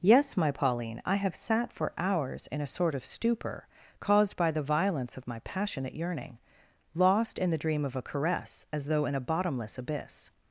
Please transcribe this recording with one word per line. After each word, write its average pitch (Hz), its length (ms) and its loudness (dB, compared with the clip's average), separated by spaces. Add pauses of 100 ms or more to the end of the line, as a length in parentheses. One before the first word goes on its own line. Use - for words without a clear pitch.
Yes, 240 320 6
my 160 140 4
Pauline, 120 560 -2
I 196 120 0
have 196 180 0
sat 226 360 -2
for - 240 -4
hours 147 560 -2
in 147 80 -2
a 147 60 -2
sort 160 300 0
of 131 100 -6
stupor - 640 -2 (320)
caused 208 360 2
by 170 140 2
the 151 140 0
violence 151 520 0
of 127 120 -10
my 120 160 -6
passionate 185 500 -4
yearning, 160 460 -6 (560)
lost 190 420 4
in 180 140 2
the 160 60 2
dream 151 280 0
of 127 100 -4
a 165 60 0
caress - 720 -4
as 143 140 -4
though 151 180 2
in 135 80 -2
a 139 60 0
bottomless 139 580 -2
abyss. - 540 -6 (180)